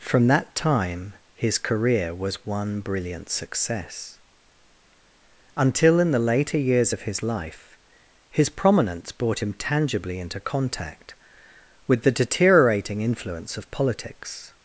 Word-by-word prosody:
From 120 -2 +3
that 140 +5 +2
time 100 - -1 0.2
his 115 -2 0
career 115 -6 0
was 95 +2 -6
one 105 0 -5
brilliant 90 -4 -7
success, - - -4 1.4
until 160 +6 +5
in 175 -2 +2
the 125 - +2
later 120 +7 +1
years 125 -4 +2
of - - -4
his 100 -2 -5
life 105 -9 -7 0.5
his 150 -2 +2
prominence 160 - +2
brought 115 -2 -2
him 105 -2 -4
tangibly 115 -7 -2
into 90 +3 -8
contact 130 +4 -6 0.7
with 125 -3 +2
the 135 - +5
deteriorating 120 - +4
influence 110 -8 -5
of - - -12
politics. - - -5
115 Hz, 125 wpm, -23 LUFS, 100-135 Hz, 1.4 s, until